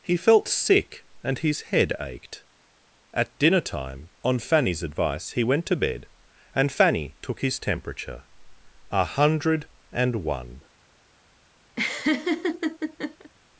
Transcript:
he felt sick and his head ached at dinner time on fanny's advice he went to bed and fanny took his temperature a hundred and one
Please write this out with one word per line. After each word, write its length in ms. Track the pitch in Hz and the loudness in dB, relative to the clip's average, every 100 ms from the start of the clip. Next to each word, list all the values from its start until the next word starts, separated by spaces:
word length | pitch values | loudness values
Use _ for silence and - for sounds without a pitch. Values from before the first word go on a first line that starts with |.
he 160 | - 180 | -2 2
felt 300 | - 220 - | 6 6 4
sick 580 | - - 165 - - - - | -4 4 4 4 -16 -20 -8
and 140 | 131 131 | -4 0
his 220 | 156 147 - | 0 -2 0
head 240 | 175 87 - | 2 2 0
ached 440 | 71 64 - - _ _ _ _ _ _ _ | -6 -10 -14 -20 _ _ _ _ _ _ _
at 240 | - 123 _ | -4 -4 _
dinner 240 | 151 185 | 4 4
time 480 | - 76 65 67 80 _ | 0 -8 -8 -10 -16 _
on 160 | 127 127 | 0 0
fanny's 440 | - 160 117 82 | 2 2 2 -2
advice 480 | 80 76 80 73 - | -4 0 0 0 -4
he 120 | - | -2
went 220 | 117 147 - | 0 0 0
to 80 | |
bed 320 | 160 76 60 - - _ _ _ | 0 0 -2 -10 -20 _ _ _
and 160 | 127 139 | 0 0
fanny 480 | - 185 101 71 - | 4 4 4 -4 -8
took 200 | - - | -8 -4
his 180 | 135 - | -4 -2
temperature 640 | - 80 - - - 60 - - - - - - - | -4 -4 -4 -10 -10 -12 -16 -20 -20 -20 -20 -20 -2
a 120 | 98 | 0
hundred 640 | 90 - 147 156 160 160 - - _ | 0 2 2 4 0 -2 -4 -20 _
and 320 | - 127 113 | -2 0 0
one 400 | 78 65 62 65 - _ _ _ _ _ _ _ _ _ _ - - - 302 277 349 311 349 - 320 - 311 - 311 - - _ _ | -2 -4 -8 -16 -20 _ _ _ _ _ _ _ _ _ _ -6 -6 -2 0 0 0 -2 -2 -2 -4 -4 -8 -6 -10 -10 -20 _ _